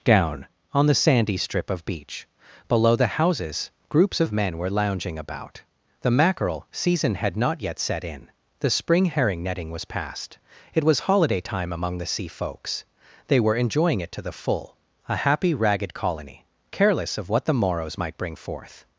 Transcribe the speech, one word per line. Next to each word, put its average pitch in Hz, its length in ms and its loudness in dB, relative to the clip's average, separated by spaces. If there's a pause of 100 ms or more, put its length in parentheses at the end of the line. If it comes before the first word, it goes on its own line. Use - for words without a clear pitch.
Down 82 440 4 (260)
on 143 140 4
the 147 80 4
sandy 113 420 2
strip - 320 -4
of 90 160 -4
beach - 420 -8 (400)
below 117 280 4
the 113 240 0
houses 123 500 -2 (200)
groups 175 300 4
of 160 120 2
men 101 260 0
were 87 120 -2
lounging 98 500 -2
about. - 420 -12 (400)
The 123 100 2
mackerel, 123 600 2
season 156 440 0
had 95 200 -2
not 139 240 -2
yet 92 180 -6
set 87 280 -4
in; 73 260 -10 (280)
the 131 100 0
spring 175 360 2
herring 107 380 0
netting 87 280 -4
was 82 120 -8
past. - 540 -8 (360)
It 147 120 0
was 151 140 4
holiday 143 420 2
time 90 320 -4
among 87 240 -2
the 87 80 -4
sea 90 240 -6
folks. - 560 -8 (420)
They 131 140 4
were 110 160 2
enjoying 127 420 2
it 85 140 -6
to - 80 -8
the 87 100 -6
full, - 460 -4 (320)
a 104 80 0
happy, 151 360 0
ragged 104 400 0
colony, 78 520 -6 (260)
careless 170 460 0
of 90 100 -8
what 110 160 0
the 151 100 0
morrows 87 440 0
might 82 180 -4
bring 82 220 -6
forth. - 480 -12 (140)